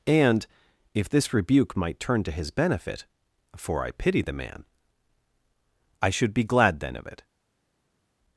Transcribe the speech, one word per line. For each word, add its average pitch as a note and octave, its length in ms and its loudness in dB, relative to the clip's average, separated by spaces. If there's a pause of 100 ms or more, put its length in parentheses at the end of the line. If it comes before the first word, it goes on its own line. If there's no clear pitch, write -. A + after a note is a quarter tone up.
And, C#3 400 4 (460)
if G#2 140 0
this - 260 0
rebuke B2+ 440 2
might E2+ 220 -4
turn A#2 240 -2
to E2 80 -4
his D2+ 180 -6
benefit, C#3 560 -4 (500)
(For D2 280 -4
I A#1+ 80 -6
pity F#3 320 -2
the D2+ 100 -6
man) C2 320 -12 (1400)
I F#2+ 80 2
should G#2 240 0
be A#2+ 100 0
glad G#2+ 360 4
then C2+ 160 -8
of A1 100 -12
it. - 160 -16 (1160)